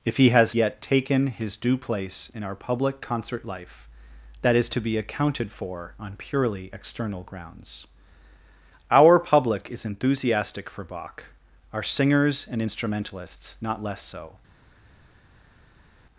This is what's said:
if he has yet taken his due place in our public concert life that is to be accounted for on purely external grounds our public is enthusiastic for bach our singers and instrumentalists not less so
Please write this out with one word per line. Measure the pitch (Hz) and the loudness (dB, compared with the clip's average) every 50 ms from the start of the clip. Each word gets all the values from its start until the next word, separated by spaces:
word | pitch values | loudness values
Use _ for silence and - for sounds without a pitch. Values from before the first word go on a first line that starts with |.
| _ | _
if | 113 - | -2 4
he | - 135 120 | 6 6 8
has | 117 123 117 107 - | 8 6 6 6 4
yet | 117 113 107 - - | 2 2 2 0 -6
taken | - - 135 135 127 - 143 131 139 | -2 2 2 2 2 2 0 2 2
his | 139 110 - 113 104 - | 0 -2 -4 -6 -6 -6
due | - - 123 131 | -2 0 0 0
place | 127 - - 113 101 95 92 - - - - - | 0 0 -4 -4 -4 -4 -6 -8 -10 -10 -10 -10
in | 117 104 | -10 -8
our | 98 98 | -8 -8
public | - - - 123 120 135 135 135 135 | -8 -4 -4 -2 0 0 -2 -2 -4
concert | - - 120 113 104 - 127 113 - | -8 -6 -6 -6 -4 -6 -8 -8 -6
life | 113 95 92 90 - - - - - - - - - - - - - - - | -10 -10 -10 -12 -16 -20 -20 -20 -20 -20 -20 -20 -20 -20 -20 -20 -20 -14 0
that | - 123 117 | 2 4 4
is | 120 117 - | 4 2 2
to | - 120 | -2 -4
be | 107 113 110 | -2 0 -2
accounted | 110 107 - - - 147 147 139 - 117 101 | -2 -4 -6 -4 0 0 0 0 -2 -6 -6
for | - - 104 90 92 87 87 85 - - | -6 -10 -8 -8 -8 -10 -10 -12 -14 -12
on | 107 98 98 | -12 -12 -12
purely | - - - - 139 131 117 101 95 95 92 | -12 -10 -4 0 0 0 0 0 -4 -10 -12
external | - 104 - - - - 117 107 98 90 90 | -14 -14 -14 -14 -8 -6 -6 -6 -6 -8 -10
grounds | - - 90 85 82 82 87 87 - - - - - _ _ - _ - - - - - - - - - _ _ - _ _ _ _ | -12 -14 -14 -14 -14 -16 -16 -12 -10 -10 -10 -10 -12 _ _ -20 _ -20 -20 -20 -20 -20 -20 -20 -20 -20 _ _ -20 _ _ _ _
our | 120 135 151 165 175 170 | 6 8 10 10 8 6
public | 175 - - 147 131 120 104 95 - - | 4 4 4 4 4 4 -2 -2 -4 -10
is | 120 107 - | -10 -8 -6
enthusiastic | 107 101 - - 131 139 131 - 123 110 107 104 - - - - - | -6 -4 0 0 0 2 2 2 2 2 2 0 -2 -8 -10 -12 -12
for | - - 95 | -12 -12 -12
bach | 85 92 85 82 - - - - - - _ _ _ _ _ _ _ - | -10 -10 -12 -12 -12 -14 -18 -20 -20 -20 _ _ _ _ _ _ _ -6
our | 107 104 | -6 -4
singers | - - - 139 139 143 143 143 147 139 - - - | -2 0 2 4 4 4 4 4 2 0 -2 -6 -4
and | 120 113 | -4 -2
instrumentalists | 113 110 - - - 107 104 104 101 - 101 92 90 90 - - - - - - | -2 -2 -4 -4 -4 -4 -4 -4 -6 -8 -10 -12 -12 -12 -14 -14 -14 -16 -12 -8
not | 113 113 110 98 104 | -6 -6 -6 -4 -4
less | 104 98 - | -8 -6 -6
so | - - - 80 80 80 - - _ _ _ _ _ _ _ _ _ - - - - _ _ _ _ _ _ - - _ _ - - _ _ _ _ _ _ _ _ _ _ | -8 -10 -10 -10 -14 -14 -18 -20 _ _ _ _ _ _ _ _ _ -20 -20 -20 -20 _ _ _ _ _ _ -20 -20 _ _ -20 -20 _ _ _ _ _ _ _ _ _ _